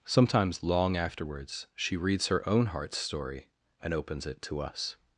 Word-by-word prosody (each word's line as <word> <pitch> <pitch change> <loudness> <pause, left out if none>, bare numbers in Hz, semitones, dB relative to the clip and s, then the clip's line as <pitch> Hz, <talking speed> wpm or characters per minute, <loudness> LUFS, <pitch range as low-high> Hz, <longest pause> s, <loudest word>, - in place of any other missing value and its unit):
Sometimes 105 -10 +5
long 90 +2 +3
afterwards 75 -5 -5
she - - 0
reads 95 +2 +2
her 90 -2 +1
own 115 +3 +5
heart's 95 - -5
story 65 -3 -4 0.3
and - - -3
opens - - -4
it 65 - -8
to 75 -1 -5
us. 70 - -4
85 Hz, 160 wpm, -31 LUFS, 75-95 Hz, 0.3 s, Sometimes